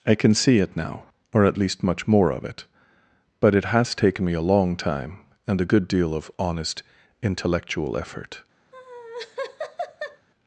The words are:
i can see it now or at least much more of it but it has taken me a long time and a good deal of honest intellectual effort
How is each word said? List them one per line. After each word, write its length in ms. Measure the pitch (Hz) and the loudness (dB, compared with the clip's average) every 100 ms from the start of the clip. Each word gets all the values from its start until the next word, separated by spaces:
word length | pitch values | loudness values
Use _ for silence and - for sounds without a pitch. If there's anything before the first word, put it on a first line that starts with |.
i 120 | - | 2
can 180 | 107 113 | 4 4
see 240 | 107 - 117 | 4 4 4
it 180 | 90 | 2
now 280 | - 80 - - _ _ | -4 -8 -10 -16 _ _
or 140 | 110 | 4
at 140 | 98 - | 4 4
least 240 | 95 - | -2 0
much 240 | 95 85 - | -2 -2 2
more 240 | 107 85 | 4 4
of 120 | 62 | 0
it 220 | - - - _ _ _ _ _ _ _ | -8 -12 -18 _ _ _ _ _ _ _
but 140 | 110 | 4
it 120 | 98 | 4
has 280 | - 117 120 | 2 0 0
taken 320 | - 101 - | 2 2 2
me 80 | 90 | -2
a 80 | 85 | -2
long 340 | 85 101 90 | 2 2 2
time 440 | 87 - 71 65 92 _ _ | -2 -4 -6 -8 -14 _ _
and 160 | - 95 | -4 -2
a 40 | |
good 240 | 90 107 90 | 2 2 2
deal 280 | 92 85 78 | 0 0 -4
of 160 | - - | -8 -8
honest 420 | 90 82 80 - _ _ _ _ | -6 -4 -8 -12 _ _ _ _
intellectual 760 | 104 90 92 87 - - 71 53 | -4 -2 -2 -4 -4 -6 -4 -6
effort 440 | 82 - - - _ _ _ 523 508 480 466 466 440 - 539 - 622 - 679 _ 587 - _ _ | -8 -14 -16 -20 _ _ _ -20 -20 -20 -16 -16 -14 -12 -12 -12 -14 -10 -12 _ -16 -16 _ _